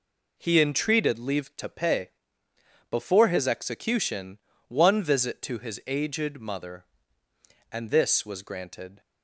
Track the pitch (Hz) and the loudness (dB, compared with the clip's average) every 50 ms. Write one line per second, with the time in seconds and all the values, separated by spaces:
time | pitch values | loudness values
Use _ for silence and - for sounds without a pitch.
0 | _ _ _ _ _ _ _ _ - 170 170 160 151 147 139 - - - 220 226 | _ _ _ _ _ _ _ _ 0 4 4 6 4 4 2 -2 0 2 2 4
1 | 165 135 117 117 120 135 139 147 135 - _ - - 117 _ - 170 170 147 101 | 4 2 0 0 -2 -2 -2 -2 -2 -4 _ -10 -10 -10 _ -4 0 0 0 0
2 | 92 _ _ _ _ _ _ _ _ _ _ _ _ _ _ _ _ _ - 120 | -2 _ _ _ _ _ _ _ _ _ _ _ _ _ _ _ _ _ -6 -6
3 | - - 185 202 226 196 170 180 127 127 120 - - - 120 _ - 214 240 226 | 0 4 6 6 6 6 4 0 0 0 -2 -2 -4 -10 -10 _ -4 -2 -2 -2
4 | - - 113 98 92 95 98 _ _ _ _ _ _ _ 120 135 165 185 208 214 | -2 -2 -4 -6 -8 -10 -14 _ _ _ _ _ _ _ 2 6 6 6 6 4
5 | 180 147 143 131 113 123 113 _ - - 127 110 - 120 101 - _ 127 135 143 | 2 2 0 0 0 -4 -6 _ -8 -8 -6 -6 -6 -10 -10 -10 _ -6 -4 -4
6 | 151 151 139 156 151 147 143 135 110 110 101 92 87 90 90 90 _ _ _ _ | -4 -4 -4 -6 -6 -6 -6 -8 -8 -8 -8 -6 -8 -10 -12 -14 _ _ _ _
7 | _ _ _ _ _ _ _ _ _ _ _ _ _ _ - 117 117 107 131 156 | _ _ _ _ _ _ _ _ _ _ _ _ _ _ -8 -8 -4 2 2 2
8 | 135 - - - - 104 101 95 98 - 98 92 92 90 - - 92 92 98 101 | 4 4 -2 -4 -4 -6 -10 -10 -8 -10 -10 -10 -10 -10 -12 -12 -12 -14 -14 -20
9 | _ _ _ _ | _ _ _ _